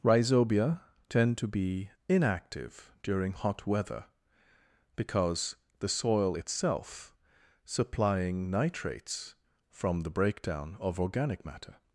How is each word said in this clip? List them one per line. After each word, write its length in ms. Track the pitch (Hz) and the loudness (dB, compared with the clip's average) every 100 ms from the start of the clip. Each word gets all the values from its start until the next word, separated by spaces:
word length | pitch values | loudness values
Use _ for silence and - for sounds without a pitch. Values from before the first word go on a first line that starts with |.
Rhizobia 760 | 120 117 117 127 117 104 123 165 - _ _ | 6 6 6 4 6 4 2 -2 -8 _ _
tend 280 | 120 117 117 | 2 4 2
to 100 | 107 | -2
be 440 | 104 95 92 98 _ - | 0 0 -2 -6 _ 2
inactive 840 | 185 139 92 _ - 60 - - _ | 4 4 0 _ -12 -10 -14 -20 _
during 300 | - 95 95 | -2 0 0
hot 340 | 95 104 98 - | 0 -2 -2 -2
weather 380 | 104 101 57 - _ _ _ _ _ _ _ _ - | -2 -2 -8 -12 _ _ _ _ _ _ _ _ -8
because 640 | 110 104 87 85 - - _ _ | -2 2 2 0 -6 -10 _ _
the 100 | 104 | -4
soil 480 | - 120 107 95 82 | -2 2 4 2 0
itself 800 | - - 180 85 - - - _ _ _ _ _ - | -6 -4 -2 -2 -6 -18 -18 _ _ _ _ _ -8
supplying 840 | - 120 - 104 98 90 92 92 | -4 -2 2 2 2 0 -2 0
nitrates 840 | 98 156 - 85 57 - - - _ _ _ _ | 0 0 -2 -8 -8 -10 -12 -12 _ _ _ _
from 320 | - 98 87 | -4 -2 0
the 100 | 82 | -2
breakdown 680 | 87 101 - - 76 76 98 | 0 0 0 -6 -6 -8 -4
of 200 | 98 85 | -4 -2
organic 480 | 92 123 143 98 78 | -2 -2 -2 -4 -10
matter. 300 | 69 - - _ | -14 -18 -20 _